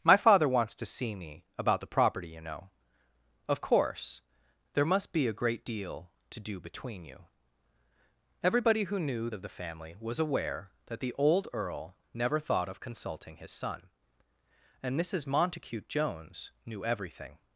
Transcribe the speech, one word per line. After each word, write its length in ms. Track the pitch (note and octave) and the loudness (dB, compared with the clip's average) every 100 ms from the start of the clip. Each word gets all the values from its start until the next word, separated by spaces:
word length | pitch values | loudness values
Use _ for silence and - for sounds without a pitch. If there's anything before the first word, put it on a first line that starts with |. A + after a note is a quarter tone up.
"My 140 | D#3+ G3 | 8 8
father 320 | A3+ G3 D3 | 10 8 8
wants 240 | B2+ A2+ | 4 2
to 100 | - | -2
see 280 | A2+ - A#2+ | -2 -2 -2
me 320 | G2+ D#2+ D2+ _ - | -4 -10 -12 _ -2
about 220 | A2 G2 | 2 2
the 80 | - | 0
property, 420 | - A#2 G2 E2+ | 2 2 2 -8
you 120 | D#2+ | -8
know." 300 | D#2+ D2+ F#2+ _ _ _ _ _ _ _ - | -8 -8 -12 _ _ _ _ _ _ _ -4
"Of 140 | C#3+ | -2
course. 600 | - A3 D2+ - - - _ _ _ _ _ | 4 4 4 -4 -8 -8 _ _ _ _ _
There 120 | - | -2
must 260 | D3+ F#3+ - | 2 0 0
be 160 | D#3+ B2 | 0 0
a 60 | |
great 300 | G#2+ A#2+ A#2 | 0 -2 -2
deal 480 | - A2 F#2 D2+ F2+ _ _ | -4 -6 -4 -8 -10 _ _
to 80 | - | -8
do 200 | G#3+ G3+ | -6 -6
between 460 | G#2 - C3+ G2+ | -8 -10 -10 -10
you." 220 | D#2+ C2 - _ _ _ _ _ _ _ _ _ _ _ | -12 -16 -20 _ _ _ _ _ _ _ _ _ _ _
Everybody 440 | F3+ A#3 A3+ A3 | 2 4 4 2
who 140 | F3+ G3 | 0 -2
knew 300 | D3+ A#2 A#2 | -2 -2 -4
of 100 | G#2 | -6
the 60 | G2 | -10
family 460 | - E2+ E2 D#2+ G2 | -8 -8 -8 -10 -8
was 200 | A2+ B2+ | -4 -2
aware 520 | D#3 B2+ D#2 C#2+ F#2+ _ - | 0 0 0 -4 -8 _ -10
that 140 | A#2 | -6
the 120 | B2+ | -4
old 360 | B2+ D3 F3+ F#3 | 2 4 4 0
Earl 420 | A#2 F#2+ D#2 D#2+ _ _ | -6 -4 -6 -10 _ _
never 240 | A2+ A#2+ D3+ | -4 -2 -2
thought 300 | - G2+ F2+ | 0 0 0
of 120 | F#2+ | -6
consulting 560 | A#2+ A#2 G2 D#2+ - D#2+ | -8 -6 -6 -8 -10 -14
his 140 | E2 | -6
son; 400 | - A#2 E2+ - _ _ _ _ _ _ _ _ _ | -4 -4 -8 -14 _ _ _ _ _ _ _ _ _
and 160 | C3 C3+ | -2 0
Missus 300 | F3+ F3 C#3+ | 0 -2 0
Montacute 600 | C#3+ F3+ - - A2 - | 2 2 -2 -8 -8 -4
Jones 640 | D3 D3+ E2 D#2+ - - _ | -2 -2 -4 -12 -14 -16 _
knew 180 | - G#2+ | -10 -6
everything. 540 | G2+ A2+ F#2 - C#2 D2+ _ | -2 -2 -4 -10 -16 -16 _